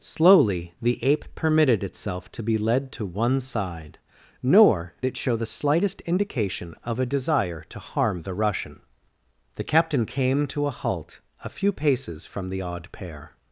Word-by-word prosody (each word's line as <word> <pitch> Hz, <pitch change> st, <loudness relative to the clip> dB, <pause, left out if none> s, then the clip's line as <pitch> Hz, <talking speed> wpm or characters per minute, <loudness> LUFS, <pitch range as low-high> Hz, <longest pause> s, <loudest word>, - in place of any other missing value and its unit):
Slowly 110 Hz, -, +5 dB
the 120 Hz, +1 st, 0 dB
ape 140 Hz, +4 st, +2 dB
permitted 155 Hz, -9 st, +3 dB
itself 90 Hz, -1 st, -3 dB
to -, -, -7 dB
be 110 Hz, 0 st, 0 dB
led 120 Hz, +5 st, 0 dB
to 105 Hz, -, -5 dB
one 115 Hz, +8 st, 0 dB
side, 95 Hz, -, -4 dB, 0.4 s
nor 125 Hz, -, +5 dB
it 130 Hz, -, -1 dB
show 120 Hz, -3 st, 0 dB
the 115 Hz, -, -3 dB
slightest 150 Hz, -, +1 dB
indication 125 Hz, -, -2 dB
of 120 Hz, +1 st, -3 dB
a 130 Hz, -, +1 dB
desire 125 Hz, -, -1 dB
to -, -, -9 dB
harm 90 Hz, -3 st, -2 dB
the 95 Hz, -, -6 dB
Russian. 105 Hz, 0 st, -2 dB, 0.8 s
The -, -, -4 dB
captain 155 Hz, -7 st, +2 dB
came 135 Hz, +2 st, 0 dB
to 145 Hz, +1 st, -2 dB
a 135 Hz, -4 st, -4 dB
halt -, -, -5 dB, 0.2 s
a -, -, -6 dB
few 200 Hz, +1 st, -1 dB
paces 130 Hz, -, -1 dB
from 95 Hz, -2 st, -7 dB
the 95 Hz, 0 st, -4 dB
odd 90 Hz, 0 st, -8 dB
pair. 80 Hz, -4 st, -11 dB
120 Hz, 165 wpm, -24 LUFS, 95-145 Hz, 0.8 s, Slowly